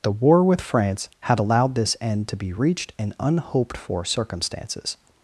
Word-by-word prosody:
The 105 - +1
war 145 - +6
with 185 -1 +4
France 100 -5 -1
had 125 -2 +2
allowed 115 +5 +3
this 115 -3 +2
end 105 -2 -3
to 105 - -5
be 95 -2 -7
reached 160 - -1
in 105 -2 -5
unhoped 135 -3 -1
for - - -6
circumstances. - - -4
115 Hz, 170 wpm, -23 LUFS, 105-140 Hz, -, war